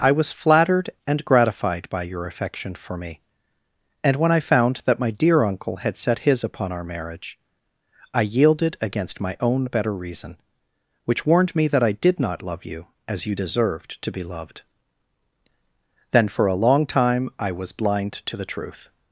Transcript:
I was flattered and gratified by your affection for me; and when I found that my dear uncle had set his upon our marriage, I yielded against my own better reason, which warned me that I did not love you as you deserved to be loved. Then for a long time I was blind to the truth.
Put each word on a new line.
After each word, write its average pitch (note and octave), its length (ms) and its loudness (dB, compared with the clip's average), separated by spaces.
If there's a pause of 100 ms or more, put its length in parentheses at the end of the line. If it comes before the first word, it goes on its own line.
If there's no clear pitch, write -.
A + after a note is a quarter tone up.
I C3+ 80 4
was D3+ 220 0
flattered E3 560 2 (160)
and D3 180 -2
gratified G#2 680 2
by F2+ 120 -4
your F2 220 -6
affection F#2 480 -8
for F2+ 240 -10
me; E2+ 240 -12 (840)
and C3+ 120 4
when D#3+ 160 2
I E3 80 4
found B2+ 460 4
that B2 140 2
my A#2 120 -2
dear D#3 320 4
uncle G2 320 -2 (100)
had G#2 100 0
set - 300 -2
his C3+ 180 4
upon G2+ 280 -6
our F2 120 -6
marriage, E2 540 -10 (720)
I A#2 120 2
yielded D3+ 580 4
against G2+ 400 -4
my F#2 180 -4
own B2+ 260 0
better G#2+ 280 -2
reason, F2 440 -8 (680)
which - 220 -2
warned F3 280 2
me D#3 120 2
that C#3 160 2
I A2 80 2
did F3+ 280 0
not F#2+ 220 -2
love F2 240 -8
you E2 220 -10 (200)
as G2+ 200 -4
you G2+ 80 -2
deserved F#2+ 680 -2
to G2+ 100 -4
be F#2 100 -8
loved. E2+ 400 -10 (1500)
Then A2+ 160 6
for G#2+ 180 0
a F#2+ 160 0
long C#3 240 4
time B2 440 0 (100)
I G2+ 100 -4
was F#2 220 -8
blind G2+ 400 -2 (140)
to - 100 -6
the G2 100 -6
truth. - 440 -10 (220)